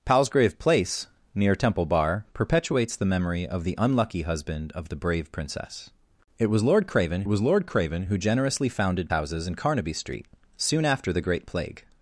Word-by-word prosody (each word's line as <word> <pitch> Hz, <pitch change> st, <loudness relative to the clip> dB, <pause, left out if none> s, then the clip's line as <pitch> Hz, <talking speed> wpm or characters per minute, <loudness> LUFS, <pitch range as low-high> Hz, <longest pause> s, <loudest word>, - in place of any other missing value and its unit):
Palsgrave 130 Hz, -3 st, +4 dB
Place, -, -, +2 dB, 0.3 s
near 100 Hz, -1 st, +3 dB
Temple 100 Hz, -6 st, +1 dB
Bar, 85 Hz, +6 st, +1 dB
perpetuates 125 Hz, -8 st, +1 dB
the 105 Hz, -, -3 dB
memory 90 Hz, -2 st, 0 dB
of 90 Hz, -2 st, -5 dB
the 90 Hz, 0 st, -3 dB
unlucky 110 Hz, -6 st, +1 dB
husband 80 Hz, -1 st, -5 dB
of -, -, -10 dB
the -, -, -7 dB
brave 85 Hz, -3 st, -3 dB
princess. 75 Hz, -3 st, -9 dB, 0.5 s
It 115 Hz, -, +3 dB
was 110 Hz, 0 st, +2 dB
Lord 195 Hz, -, +5 dB
Craven 90 Hz, +2 st, 0 dB
was 105 Hz, 0 st, 0 dB
Lord 185 Hz, -, +3 dB
Craven 85 Hz, +2 st, -1 dB
who 100 Hz, +1 st, -1 dB
generously 130 Hz, +6 st, +1 dB
founded 95 Hz, -7 st, -2 dB
houses 80 Hz, +1 st, -2 dB
in 90 Hz, -, -4 dB
Carnaby -, -, -1 dB
Street, -, -, -7 dB, 0.3 s
soon 155 Hz, +1 st, +2 dB
after 135 Hz, -10 st, +1 dB
the 90 Hz, -1 st, -1 dB
Great 90 Hz, -2 st, -2 dB
Plague. -, -, -7 dB
95 Hz, 175 wpm, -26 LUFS, 85-120 Hz, 0.5 s, Lord